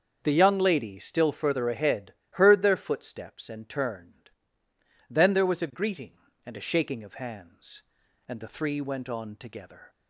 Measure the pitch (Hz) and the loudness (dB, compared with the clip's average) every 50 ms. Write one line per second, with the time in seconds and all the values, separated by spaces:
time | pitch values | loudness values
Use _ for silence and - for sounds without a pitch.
0 | _ _ _ _ _ 151 143 160 185 196 202 190 190 190 175 143 - 104 98 101 | _ _ _ _ _ 0 4 6 6 4 4 4 2 2 2 2 -2 -6 -10 -6
1 | - - - 160 160 151 - - - 147 135 131 120 120 117 - 151 147 123 104 | -6 -2 2 2 2 2 0 -2 -2 -2 0 0 -2 -2 -2 0 0 0 0 0
2 | 98 - _ _ _ _ - - 185 202 208 190 180 202 190 - - - 147 - | -4 -14 _ _ _ _ 2 6 8 8 8 8 6 2 2 2 0 -4 -4 -4
3 | - - - - 92 87 _ - - - 113 110 110 _ - 147 135 123 101 90 | -4 -8 -8 -8 -12 -12 _ -12 -10 -10 -10 -10 -12 _ -4 -2 -2 -2 -4 -8
4 | 87 87 _ _ _ - _ _ _ _ _ _ _ _ _ _ _ _ _ _ | -16 -20 _ _ _ -20 _ _ _ _ _ _ _ _ _ _ _ _ _ _
5 | _ _ 120 156 175 196 196 190 190 185 180 - 175 143 - - 196 220 190 - | _ _ 2 4 4 4 4 2 2 2 0 -2 -4 -6 -4 -4 -4 -4 -4 -8
6 | 123 - _ _ _ _ _ _ _ 123 110 110 - - - 170 156 - 139 117 | -14 -16 _ _ _ _ _ _ _ -14 -10 -8 -4 0 0 0 0 0 -6 -8
7 | 107 98 - - 131 120 110 101 90 90 90 _ - - - - _ _ _ _ | -8 -14 -12 -10 -10 -10 -10 -12 -16 -20 _ _ -12 -10 -10 -12 _ _ _ _
8 | _ _ _ _ _ - 123 117 113 107 - - 156 151 143 147 139 135 135 131 | _ _ _ _ _ -12 -10 -10 -10 -12 -6 -4 -4 -2 -2 -4 -4 -4 -6 -6
9 | 123 - 120 113 113 107 104 _ - 113 - 107 92 - 92 - - - _ _ | -6 -6 -6 -6 -6 -10 -12 _ -16 -14 -14 -14 -14 -14 -20 -20 -20 -20 _ _
10 | _ | _